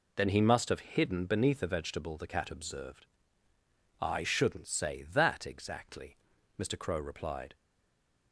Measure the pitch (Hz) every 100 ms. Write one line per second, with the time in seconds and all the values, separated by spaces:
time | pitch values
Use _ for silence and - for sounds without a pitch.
0 | _ - 101 101 107 120 - 95 - -
1 | 143 90 92 107 131 135 87 87 - 85
2 | 80 78 82 87 - 80 - 69 65 -
3 | - _ _ _ _ _ _ _ _ _
4 | 82 82 82 - 120 87 - - 80 69
5 | 71 104 160 - 82 80 - 80 - 73
6 | 67 _ _ _ _ - 98 - - 80
7 | 71 - 78 67 67 - _ _ _ _
8 | _ _ _